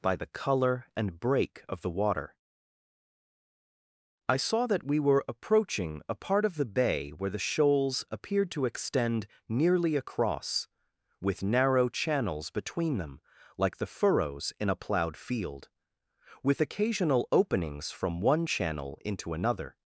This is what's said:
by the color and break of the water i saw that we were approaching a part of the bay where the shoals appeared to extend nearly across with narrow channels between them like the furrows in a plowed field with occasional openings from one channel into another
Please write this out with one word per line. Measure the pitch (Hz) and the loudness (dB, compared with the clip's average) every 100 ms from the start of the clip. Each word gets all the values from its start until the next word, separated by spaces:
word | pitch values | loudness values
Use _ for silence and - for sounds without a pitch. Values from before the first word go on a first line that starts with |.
by | 98 | 0
the | 90 | -2
color | 92 - - 135 127 127 - | -4 -6 0 2 2 0 -4
and | - 104 85 | -2 -2 -2
break | 120 135 90 - - | 0 2 0 -4 -10
of | 92 | -6
the | 92 | -4
water | 85 104 90 - _ _ _ _ _ _ _ _ _ _ _ _ _ _ _ _ _ _ _ - | 0 0 0 -4 _ _ _ _ _ _ _ _ _ _ _ _ _ _ _ _ _ _ _ -2
i | 135 | -2
saw | - 220 247 | 0 -2 0
that | 196 135 | -2 0
we | 151 | 2
were | 143 139 - | 4 2 0
approaching | 117 - 214 214 - 82 76 - | -12 2 2 2 -4 -4 -6 -8
a | 113 | -8
part | - 196 208 | -2 0 0
of | 160 | -2
the | 127 | -2
bay | 104 120 73 71 | 2 2 0 -4
where | 80 98 | -4 -4
the | 98 - | -4 -4
shoals | - 147 143 135 131 - | 2 4 4 2 -2 -8
appeared | 110 - 202 196 | -10 -2 0 0
to | 156 127 | 0 -2
extend | - - 131 117 113 104 _ - | -2 -2 0 2 0 -4 _ -4
nearly | 117 170 180 170 147 | 0 2 2 2 0
across | - - 113 76 - - - _ _ _ _ _ | -2 0 0 0 -4 -6 -6 _ _ _ _ _
with | 95 92 | -2 0
narrow | 98 123 135 131 123 | 0 2 4 4 2
channels | - - 147 107 78 78 | 0 -2 0 0 -4 -4
between | 107 - - 165 120 | -6 -6 -4 -2 -2
them | 78 67 _ _ - - | -4 -10 _ _ -20 -2
like | 95 - | -2 0
the | 107 | -6
furrows | - 202 143 76 71 - - | 0 4 4 2 -4 -10 -4
in | 104 | -2
a | 92 | -2
plowed | - 98 82 78 | 0 0 0 -4
field | - 123 82 69 - _ _ _ _ _ _ - | -6 -4 -4 -8 -16 _ _ _ _ _ _ -4
with | 135 143 | 0 2
occasional | 151 - 220 214 170 127 - | 0 0 0 2 2 2 4
openings | 160 202 104 80 73 - | 2 4 0 0 -4 -10
from | - 90 85 | -4 -2 0
one | 107 156 165 | 2 2 0
channel | - 85 76 69 69 | -2 -2 -2 -6 -8
into | - 98 - | -8 -6 -4
another | 80 110 98 69 _ _ | -2 -2 -2 -8 _ _